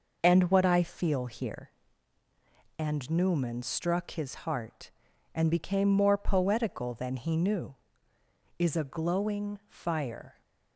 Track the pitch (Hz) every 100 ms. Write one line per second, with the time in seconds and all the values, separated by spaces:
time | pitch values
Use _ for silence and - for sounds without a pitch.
0 | _ _ 180 180 180 190 180 180 175 -
1 | 165 139 123 - 120 - - _ _ _
2 | _ _ _ _ _ _ _ - 156 151
3 | 127 165 185 165 123 120 - - 175 175
4 | - - 139 - - 139 113 _ - _
5 | _ _ _ 156 160 165 - 196 202 196
6 | 202 202 - 190 185 220 226 - 123 117
7 | 127 127 139 160 185 208 117 135 _ _
8 | _ _ _ _ _ _ 175 165 139 160
9 | 165 185 208 208 208 208 _ - - 160
10 | 131 110 - _ _ _ _